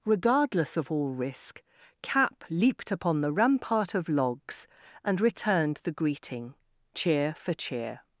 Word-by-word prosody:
Regardless 215 - +3
of 155 -3 -2
all 145 -3 0
risk, 130 0 -5 0.4
Cap 270 -1 +2
leaped 210 +8 +2
upon 170 -6 +1
the 145 0 +1
rampart 225 - +2
of 180 -5 -2
logs 135 -3 -1 0.4
and 200 -2 +1
returned 185 -9 +2
the 175 - -2
greeting, 140 -5 -4 0.4
cheer 155 -2 +2
for 175 - -3
cheer. 120 -7 -5
165 Hz, 130 wpm, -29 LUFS, 145-210 Hz, 0.4 s, Regardless